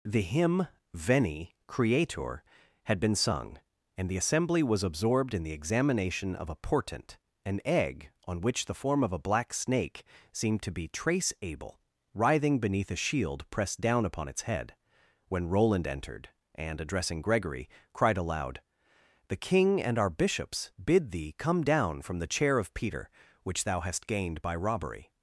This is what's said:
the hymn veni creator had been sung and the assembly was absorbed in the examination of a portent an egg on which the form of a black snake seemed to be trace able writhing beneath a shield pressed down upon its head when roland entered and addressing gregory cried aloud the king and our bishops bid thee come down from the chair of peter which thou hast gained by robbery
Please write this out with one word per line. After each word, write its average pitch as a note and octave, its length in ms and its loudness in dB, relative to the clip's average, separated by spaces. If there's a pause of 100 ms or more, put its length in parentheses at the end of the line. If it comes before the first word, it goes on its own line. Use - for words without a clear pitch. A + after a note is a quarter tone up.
the G#2+ 180 2
hymn E3+ 460 2 (280)
veni E2+ 580 2 (140)
creator A2+ 760 0 (420)
had G2+ 140 0
been G#2+ 140 4
sung C#2+ 460 -2 (360)
and F#2 140 -2
the F#2 80 -2
assembly D#3+ 460 2
was A2 200 2
absorbed A2+ 520 2
in E2+ 80 -2
the D#2+ 80 -6
examination F#2+ 840 0
of E2 140 -8
a G#2 60 -6
portent - 640 -4 (260)
an G2 200 -2
egg G#2 440 -2 (160)
on F2 160 -4
which - 240 0
the - 80 -8
form C#3 300 0
of F#2+ 100 0
a E2 80 -4
black G#2+ 320 0
snake A2+ 500 -2 (280)
seemed A2 320 0
to G#2 80 -4
be E2+ 160 -6
trace - 460 -2 (100)
able - 360 -10 (360)
writhing C#3+ 420 4
beneath G2+ 320 0
a F2+ 60 -4
shield E2+ 560 -2
pressed - 280 -2
down A#2 240 2
upon E2 240 -4
its - 160 -10
head C#2 320 -4 (520)
when F2 220 0
roland G2+ 360 4
entered C#2 440 -8 (260)
and D#2+ 260 -6
addressing E2 400 -4
gregory F#2 480 -2 (240)
cried A2 240 2
aloud D#2+ 440 -4 (680)
the G2 100 -4
king F#3+ 420 4
and A#2 200 0
our G2+ 100 4
bishops - 640 -2 (120)
bid D#3 280 4
thee D#2 260 -6
come E3+ 260 0
down A#2 420 2
from F2+ 160 -4
the E2 140 -4
chair C#3+ 240 2
of G2+ 160 -2
peter D#2 380 -6 (320)
which - 220 -4
thou F2+ 160 0
hast - 260 -6
gained F#2 340 -2
by E2+ 140 -4
robbery D#2+ 560 -4 (120)